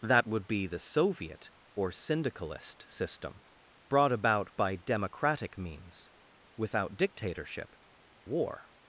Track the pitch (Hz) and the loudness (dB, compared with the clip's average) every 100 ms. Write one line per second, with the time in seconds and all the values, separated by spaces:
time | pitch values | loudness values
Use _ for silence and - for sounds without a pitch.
0 | 113 123 113 110 95 104 95 85 - 147 | 6 4 6 -2 0 -2 -2 -2 0 4
1 | 190 - 80 78 - - - - 95 - | 2 0 -8 -10 -16 -20 -10 -2 -2 -2
2 | - 156 151 - 80 71 - - - - | -2 0 0 -4 -8 -6 -10 -12 -8 -4
3 | 90 - 78 - - - - - - 139 | -2 -2 -6 -12 -20 -20 -20 -20 2 4
4 | 143 120 113 107 98 - 98 95 - 110 | 6 4 4 4 2 0 0 0 0 0
5 | 95 - 147 151 98 - 87 73 87 - | 0 0 0 0 -4 -6 -8 -8 -12 -10
6 | - - - - - - 110 110 95 101 | -10 -12 -20 -20 -18 -4 0 0 -2 0
7 | 190 - 104 82 76 - 80 - - - | -2 0 -4 -4 -8 -8 -10 -16 -20 -20
8 | - - 95 151 123 - - - | -20 -20 -6 -2 -2 -4 -14 -20